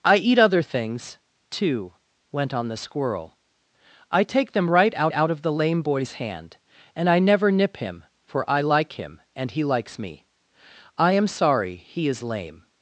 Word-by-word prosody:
"I - - +8
eat 245 +4 +4
other 190 -6 +6
things, 120 -4 -6 0.3
too," 95 -8 -3 0.4
went 140 -2 -3
on 120 -1 -3
the 110 - -7
Squirrel. 105 - -6 0.7
"I 185 +3 +4
take 270 +5 -1
them 180 -5 +1
right 185 +5 +5
out 155 +1 +1
out 155 +2 +2
of 160 -3 -4
the 165 - -1
lame 155 +2 +1
boy's 140 -5 -2
hand, 90 -9 -10 0.4
and 170 +2 -1
I 175 0 +6
never 205 +1 +5
nip 195 +1 +1
him, 85 -3 -9 0.2
for - - -5
I 145 0 +2
like 150 +2 +1
him - - -13
and 130 -1 -6
he 155 - -2
likes 130 -6 -2
me. 90 -10 -12 0.7
I 170 +3 +5
am 200 +2 +3
sorry 140 - +1
he 145 - -5
is 130 -4 -3
lame." 105 -9 -9
150 Hz, 185 wpm, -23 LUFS, 115-175 Hz, 0.7 s, I